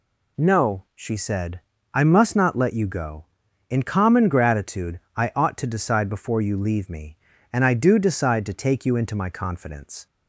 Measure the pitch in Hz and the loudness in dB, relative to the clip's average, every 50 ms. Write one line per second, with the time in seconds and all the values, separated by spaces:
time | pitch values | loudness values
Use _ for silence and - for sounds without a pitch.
0 | _ _ _ _ _ _ _ - 147 180 196 180 139 110 101 95 - _ _ - | _ _ _ _ _ _ _ 0 2 2 4 4 2 0 -2 -4 -10 _ _ -18
1 | - - 110 104 - - 107 92 87 85 87 87 _ _ _ _ _ _ - 131 | -8 -6 -6 -6 -4 -4 -4 -4 -4 -6 -8 -12 _ _ _ _ _ _ -2 2
2 | 147 156 165 196 233 - - 214 185 175 - 120 127 120 - 113 107 98 92 92 | 4 6 6 6 4 4 2 0 0 0 0 0 -2 -2 0 -2 -4 -2 -4 -6
3 | 80 76 76 76 - _ _ _ _ _ _ _ _ _ 123 135 131 - - 190 | -8 -8 -10 -14 -16 _ _ _ _ _ _ _ _ _ -4 -4 -4 0 0 2
4 | 208 226 233 247 233 185 139 131 120 120 113 104 95 - - 98 90 87 87 87 | 4 4 6 4 4 4 4 4 4 4 2 0 -2 -4 -6 -6 -6 -6 -8 -10
5 | _ _ _ - 113 110 - 135 151 160 - - - 123 113 107 - - 117 107 | _ _ _ -4 -4 -2 0 -2 -2 -2 -2 -4 -6 -6 -4 -6 -2 0 0 0
6 | 107 98 107 101 - - 117 113 107 101 101 98 101 107 107 107 92 - 85 78 | 0 0 -4 -8 -4 -2 0 0 0 0 -2 -2 0 0 0 -2 -2 -6 -10 -12
7 | 76 76 - _ _ _ _ _ _ _ - 123 131 127 123 113 123 180 214 220 | -12 -14 -18 _ _ _ _ _ _ _ -2 2 2 2 2 4 4 4 4 6
8 | 185 190 147 - 151 127 117 113 101 104 95 - - 135 139 123 - 131 123 120 | 4 0 0 0 0 0 0 0 -2 -6 -8 -4 -2 -2 -2 0 0 0 0 0
9 | 113 - 107 104 92 92 - - 98 90 87 - - 82 76 71 69 _ - - | 0 -2 -4 -4 -4 -6 -6 -6 -6 -6 -6 -8 -10 -14 -14 -14 -14 _ -18 -18
10 | - _ _ _ _ | -18 _ _ _ _